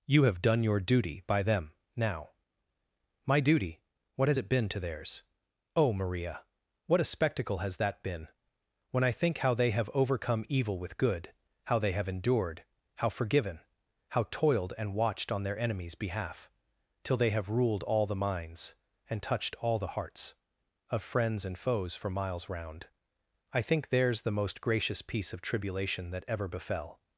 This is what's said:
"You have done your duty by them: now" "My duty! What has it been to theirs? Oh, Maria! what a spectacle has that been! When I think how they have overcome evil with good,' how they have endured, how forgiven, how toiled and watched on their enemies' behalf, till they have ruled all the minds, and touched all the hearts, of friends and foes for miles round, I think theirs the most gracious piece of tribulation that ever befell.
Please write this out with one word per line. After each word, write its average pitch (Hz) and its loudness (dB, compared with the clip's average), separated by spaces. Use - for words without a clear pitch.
"You 143 6
have 98 4
done 113 4
your 104 4
duty 95 2
by 101 2
them: 95 0
now" 92 -2
"My 139 4
duty! 127 2
What 135 4
has 135 4
it 98 -2
been 120 4
to 101 -4
theirs? 80 -6
Oh, 143 6
Maria! 90 -2
what 175 4
a - 0
spectacle 127 0
has 95 -2
that 101 -2
been! 85 -6
When 127 2
I 127 4
think 170 -2
how 127 2
they 120 2
have 107 -2
overcome 123 0
evil 107 0
with 90 -8
good,' 95 -2
how 117 0
they 101 2
have 92 -2
endured, 92 -2
how 117 -2
forgiven, 104 0
how 117 0
toiled 107 2
and 101 -4
watched 110 0
on 101 -2
their 98 -2
enemies' 98 -4
behalf, 92 -6
till 131 0
they 113 4
have 101 -2
ruled 110 2
all 107 2
the 104 -2
minds, 90 -4
and 107 -2
touched - -2
all 113 0
the 92 -4
hearts, - -6
of 113 -2
friends 110 0
and 92 -6
foes 101 -2
for - -6
miles 92 -4
round, 82 -10
I 123 0
think 160 0
theirs 127 2
the 113 -2
most 104 0
gracious 110 0
piece - -4
of 92 -8
tribulation 95 -4
that 90 -6
ever 104 -2
befell. 87 -6